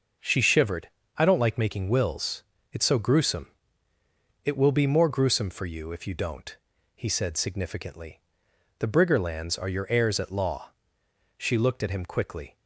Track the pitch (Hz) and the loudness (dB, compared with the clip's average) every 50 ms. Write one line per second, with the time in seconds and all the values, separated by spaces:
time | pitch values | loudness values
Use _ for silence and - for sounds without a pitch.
0 | _ _ _ _ - - - 139 117 - - 156 135 101 92 82 - - _ _ | _ _ _ _ -4 -2 0 2 2 4 4 4 4 4 0 -6 -8 -12 _ _
1 | _ _ _ - 156 180 190 135 120 113 - - 113 104 - 101 95 92 117 131 | _ _ _ 2 4 4 4 4 4 2 2 2 -2 0 0 -4 0 2 2 2
2 | 117 87 67 - - - - - _ _ _ _ _ _ - 117 - - 147 117 | 2 0 -2 -4 -8 -8 -8 -12 _ _ _ _ _ _ -6 -2 0 2 2 2
3 | 98 - 131 160 143 - - 85 73 _ _ _ _ _ _ _ _ _ _ _ | 4 4 4 4 4 2 -2 -6 -8 _ _ _ _ _ _ _ _ _ _ _
4 | _ _ _ _ _ _ _ _ _ 151 143 131 135 143 131 147 143 139 143 160 | _ _ _ _ _ _ _ _ _ -2 2 4 2 4 4 4 2 4 4 4
5 | 170 156 123 135 135 127 - - 110 92 - - 98 87 82 80 78 82 85 - | 4 4 4 2 2 2 2 0 -2 -4 -4 -6 -6 -6 -6 -6 -6 -8 -8 -8
6 | - 98 90 78 95 82 73 62 _ - - _ _ _ _ _ _ _ _ _ | -6 -8 -4 -4 -4 -4 -4 -10 _ -16 -18 _ _ _ _ _ _ _ _ _
7 | - 107 - - 104 90 80 - - - 87 98 90 - - 90 - 87 - 82 | -4 -4 -2 -2 -2 -4 -4 -4 -6 -4 -4 -4 -6 -4 -6 -8 -10 -10 -12 -12
8 | 82 80 - _ _ _ _ _ _ _ _ _ _ _ _ _ - 113 104 160 | -14 -14 -14 _ _ _ _ _ _ _ _ _ _ _ _ _ -4 0 2 2
9 | 180 170 160 113 90 85 80 80 82 85 - - - 98 92 95 98 - 117 120 | 4 4 2 0 0 -2 -4 -6 -6 -6 -6 -4 -4 -4 -4 -4 -2 0 2 2
10 | 117 110 101 - 92 - 95 98 95 87 73 64 - - _ _ _ _ _ _ | 2 2 0 -2 -4 -4 -4 -2 -2 -2 -4 -6 -12 -18 _ _ _ _ _ _
11 | _ _ _ _ _ _ _ _ - - 123 110 113 127 120 _ 110 90 95 95 | _ _ _ _ _ _ _ _ -4 -2 0 2 2 0 0 _ -4 -4 -4 -6
12 | 90 - - 120 101 - - 82 73 - _ _ _ | -6 -4 -2 -4 -4 -2 -6 -12 -12 -12 _ _ _